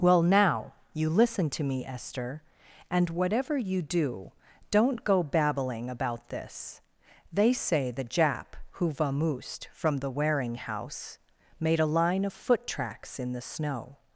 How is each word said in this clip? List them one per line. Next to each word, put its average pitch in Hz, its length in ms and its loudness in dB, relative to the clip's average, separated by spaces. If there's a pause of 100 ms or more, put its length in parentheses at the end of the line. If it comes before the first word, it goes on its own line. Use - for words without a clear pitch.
"Well, 175 220 6
now 180 500 4 (200)
you 156 180 0
listen 180 400 4
to - 120 -4
me, 135 220 -2
Esther, 127 560 -8 (480)
and 175 220 2
whatever 185 440 0
you 185 280 -2
do, 135 480 -2 (400)
don't 233 320 2
go 190 180 4
babbling 135 720 0
about 120 380 -4
this. - 520 -10 (500)
They 214 220 4
say 143 380 0
the 127 120 -4
Jap, 131 520 0 (160)
who 170 200 -2
vamoosed 143 840 -2
from 147 240 0
the 139 100 -4
Waring 135 460 0
house, 113 640 -8 (400)
made 160 200 2
a 160 60 4
line 170 400 2
of 196 80 -4
foot - 320 0
tracks - 540 -6
in 123 140 -4
the 123 80 -6
snow. 139 560 -6 (180)